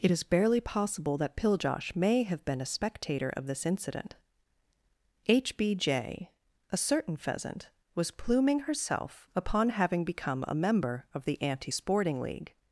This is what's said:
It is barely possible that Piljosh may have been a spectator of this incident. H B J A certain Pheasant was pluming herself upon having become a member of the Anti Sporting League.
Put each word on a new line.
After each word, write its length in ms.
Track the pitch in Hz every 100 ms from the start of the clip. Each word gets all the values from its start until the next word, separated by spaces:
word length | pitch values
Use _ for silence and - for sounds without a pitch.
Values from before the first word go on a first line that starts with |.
It 100 | 185
is 140 | 175
barely 380 | - 175 220 240
possible 560 | - 214 202 - 151 143
that 180 | 147 -
Piljosh 580 | 220 196 139 131 -
may 300 | 170 190 247
have 220 | 214 165 -
been 160 | 131
a 140 | 131 -
spectator 580 | 214 - - 139 131 -
of 100 | 135
this 200 | 135 160
incident. 500 | 185 - - - - _ _ _ _ _ _ _ _ _ _ -
H 320 | 247 262 -
B 180 | 208 196
J 540 | - 131 110 - 175 _ _ _ _
A 80 | 185
certain 400 | - 302 - 156
Pheasant 520 | - - - - - _ _ -
was 140 | 170
pluming 500 | - - 247 269 285
herself 680 | 277 294 - - - - - -
upon 340 | - 214 226
having 360 | 220 180 175 170
become 400 | 170 - 131 -
a 60 |
member 500 | 151 180 226 123 123 -
of 120 | 147 143
the 140 | 143
Anti 300 | 143 131 -
Sporting 500 | - - 202 180 135
League. 340 | 117 - - _ _